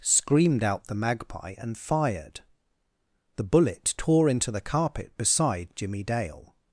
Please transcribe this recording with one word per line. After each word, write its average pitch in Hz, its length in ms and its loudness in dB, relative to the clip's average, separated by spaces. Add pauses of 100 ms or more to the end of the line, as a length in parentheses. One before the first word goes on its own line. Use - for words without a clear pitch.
screamed 147 600 4
out 101 240 -2
the 107 80 -8
Magpie 104 640 -4
and 113 200 -8
fired. 131 640 -4 (960)
The 113 60 -4
bullet 123 520 2
tore 160 320 4
into 123 220 0
the 104 100 -4
carpet - 580 -4
beside 113 580 0
Jimmie 101 260 -6
Dale. 110 520 -6 (180)